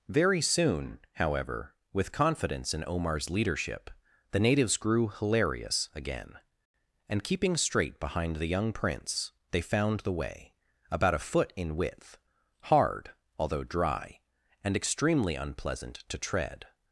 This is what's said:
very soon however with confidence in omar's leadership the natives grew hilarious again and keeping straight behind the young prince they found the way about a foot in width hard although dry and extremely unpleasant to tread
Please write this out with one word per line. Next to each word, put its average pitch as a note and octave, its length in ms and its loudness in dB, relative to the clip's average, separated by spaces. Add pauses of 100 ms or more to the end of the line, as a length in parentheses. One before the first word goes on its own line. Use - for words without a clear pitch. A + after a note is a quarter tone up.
very E3+ 340 2
soon E2 580 2 (140)
however C2+ 640 -2 (180)
with F#2+ 180 0
confidence E2+ 640 -2
in D#2 140 -4
omar's E2 420 -2
leadership E2+ 600 -2 (420)
the G2 80 2
natives A#2+ 380 4
grew A2+ 320 2
hilarious F#2 840 0
again C2 420 -8 (760)
and G#2 140 0
keeping F#3 340 0
straight - 420 0
behind E2 380 -2
the D#2 80 -2
young F#2+ 260 0
prince - 600 -4 (180)
they F2 100 0
found G#2 400 0
the G2 120 -2
way C#2 420 -6 (360)
about E2+ 240 4
a D2+ 40 0
foot - 380 0
in E2 180 -4
width - 440 -4 (460)
hard D#2+ 480 2 (260)
although D2+ 260 0
dry D#2+ 560 -2 (420)
and G2 140 0
extremely B2 580 2
unpleasant C2 760 -6
to - 80 -6
tread - 500 -4 (240)